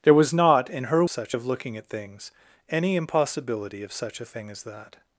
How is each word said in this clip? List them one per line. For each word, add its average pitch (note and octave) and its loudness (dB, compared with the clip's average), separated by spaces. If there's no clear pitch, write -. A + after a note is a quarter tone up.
There D3+ 8
was D3+ 6
not, D#3+ 4
in C3 -8
her E3 2
such A#2 -6
of A#2+ -4
looking B2+ -6
at G#2+ -14
things, G2+ -12
any F3 0
impossibility B2 -4
of G2+ -12
such - -10
a A#2+ -10
thing G#2+ -14
as G2+ -18
that. G#2 -18